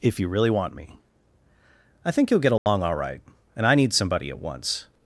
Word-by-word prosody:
"If 120 -5 0
you 95 - -1
really 105 +5 +1
want 100 -5 -1
me." - - -19 1.1
"I 170 - -3
think 265 +9 +2
you'll 225 - +5
get 135 -6 +3
along 105 -3 +1
all 85 -1 -1
right. - - -7 0.3
And 110 - 0
I 140 - +7
need 135 -6 +3
somebody 90 -8 +1
at 65 - -13
once." - - -5
105 Hz, 215 wpm, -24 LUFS, 90-135 Hz, 1.1 s, I